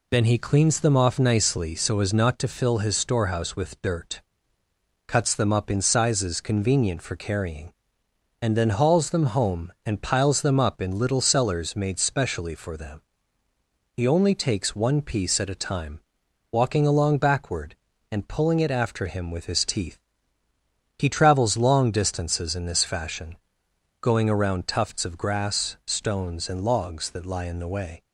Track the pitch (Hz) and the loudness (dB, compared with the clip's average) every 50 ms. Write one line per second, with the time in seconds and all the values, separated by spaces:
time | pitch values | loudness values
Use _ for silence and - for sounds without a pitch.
0 | _ _ - 123 113 110 120 113 - - - 147 156 160 147 - - 156 139 131 | _ _ 2 2 4 4 2 2 2 2 4 4 6 4 2 2 2 4 4 6
1 | 127 127 - - 131 123 117 110 - - - 92 82 80 82 - - - 113 101 | 4 4 4 2 2 4 4 4 2 0 -2 -2 -6 -6 -4 -4 -2 -2 0 0
2 | 101 95 104 110 113 123 123 _ - - - - 131 123 120 110 101 110 95 - | 0 2 2 4 2 2 2 _ -4 -6 -2 -2 0 0 0 0 0 -2 -2 -2
3 | - - 131 117 107 92 92 85 85 - - 101 92 - - _ - 98 87 82 | -2 0 0 0 0 -2 -2 -4 -6 -6 -6 -6 -8 -8 -8 _ -4 -4 -4 -4
4 | - _ - - _ _ _ _ _ _ _ _ _ _ _ _ _ _ _ _ | -6 _ -14 -14 _ _ _ _ _ _ _ _ _ _ _ _ _ _ _ _
5 | _ - - 120 113 - - - 110 101 107 107 - - 104 98 92 - - 120 | _ 0 0 0 2 0 -2 0 2 2 2 0 0 0 -2 0 0 2 2 2
6 | 113 120 113 98 98 90 82 - - - 110 104 101 120 139 143 120 98 87 85 | 2 2 0 -2 -2 -4 -6 -6 -4 -2 -2 0 2 2 4 4 2 0 -2 -4
7 | - - 92 - - - 104 104 95 85 78 76 80 85 _ _ _ _ _ _ | -8 -10 -12 -10 -6 -4 -4 -2 -2 -4 -8 -10 -14 -16 _ _ _ _ _ _
8 | _ _ _ _ _ _ _ _ - 113 107 113 113 113 101 92 147 156 170 170 | _ _ _ _ _ _ _ _ 0 0 2 4 2 2 4 4 4 4 4 4
9 | 151 - - 170 156 127 98 143 123 98 90 85 85 85 - _ _ 113 104 98 | 2 0 0 0 0 2 2 0 0 0 0 -4 -8 -10 -14 _ _ -4 -4 -4
10 | - - 131 131 135 147 135 - - 147 135 135 127 107 - - 95 92 92 101 | -2 -2 0 2 4 2 2 2 0 2 2 2 2 0 0 -2 -6 -4 -2 -2
11 | 120 127 135 131 - - - 143 127 104 87 85 82 - - 104 98 95 92 - | -2 0 0 0 0 2 2 2 2 0 -2 -4 -6 -6 -4 -4 -4 -4 -2 -4
12 | - - - 139 131 - - - 85 85 78 - - 90 80 76 76 69 71 - | -4 -4 -2 -2 -2 -2 -4 -6 -6 -8 -10 -10 -10 -12 -10 -10 -12 -14 -14 -16
13 | _ _ _ _ _ _ _ _ _ _ _ _ _ _ _ _ _ _ _ - | _ _ _ _ _ _ _ _ _ _ _ _ _ _ _ _ _ _ _ -2
14 | 120 123 151 180 196 202 196 - - 131 107 95 - - - 101 107 123 143 151 | 2 2 4 4 4 2 2 2 0 -2 -2 0 -2 -6 -2 0 0 2 2 0
15 | 143 - - 107 92 90 - - 101 92 95 - - - 101 90 80 73 76 - | -2 -2 -4 -2 -2 0 -2 -2 -2 -4 -6 -8 -6 -6 -6 -6 -6 -8 -12 -14
16 | _ _ _ _ _ _ _ _ _ _ - 113 127 - - 151 147 147 147 147 | _ _ _ _ _ _ _ _ _ _ 0 0 0 2 2 2 2 4 4 2
17 | 147 151 151 135 - 143 143 - - - 92 80 76 78 - _ _ _ _ _ | 2 2 2 2 4 2 2 0 -2 -6 -6 -6 -6 -10 -16 _ _ _ _ _
18 | _ _ 110 104 95 - - - 151 165 165 165 160 151 131 123 117 - - - | _ _ -6 -6 -6 -4 -2 0 0 2 2 2 0 0 0 0 -2 -2 -2 -6
19 | 101 85 - 92 87 85 82 82 - - 92 - - - - 110 90 78 - _ | -8 -6 -4 -6 -6 -6 -6 -8 -6 -2 -2 -2 -2 0 -2 -4 -6 -6 -10 _
20 | _ _ _ _ _ _ _ _ _ _ _ _ _ _ _ _ _ _ _ - | _ _ _ _ _ _ _ _ _ _ _ _ _ _ _ _ _ _ _ -2
21 | - 139 - - 160 151 143 135 120 107 - 117 117 127 139 135 131 117 98 107 | -2 -2 2 6 6 6 8 6 4 2 2 2 4 4 6 4 4 2 2 2
22 | 98 - - - 87 80 - - 87 80 82 90 87 87 82 - - - - 85 | 0 0 -2 -4 -4 -4 -4 -4 -4 -4 -4 -6 -6 -2 -2 -2 -2 0 -2 -6
23 | 80 82 - - - 82 82 - _ _ _ _ _ _ _ _ _ _ _ _ | -6 -8 -8 -10 -10 -14 -16 -20 _ _ _ _ _ _ _ _ _ _ _ _
24 | - 123 113 113 110 110 107 104 101 98 95 90 87 - - 117 107 - - - | 0 2 2 4 2 2 2 2 2 2 0 -2 -4 -2 -2 -2 -2 -2 -4 -8
25 | - 92 85 - - 101 101 101 101 101 - - - - - _ _ - - - | -8 -8 -6 -4 -4 -2 -2 -2 -2 -2 -2 -4 -4 -6 -8 _ _ -6 -6 -4
26 | - 113 104 98 92 87 85 82 - - 92 92 92 113 123 120 98 90 82 78 | -2 -2 -2 -2 -4 -4 -6 -8 -6 -6 -6 -4 0 0 0 0 0 -4 -8 -10
27 | - - _ 90 87 92 92 90 90 87 85 87 87 85 95 101 95 82 80 - | -10 -8 _ -10 -8 -6 -6 -6 -6 -6 -6 -6 -6 -6 -6 -6 -6 -8 -12 -18
28 | _ _ | _ _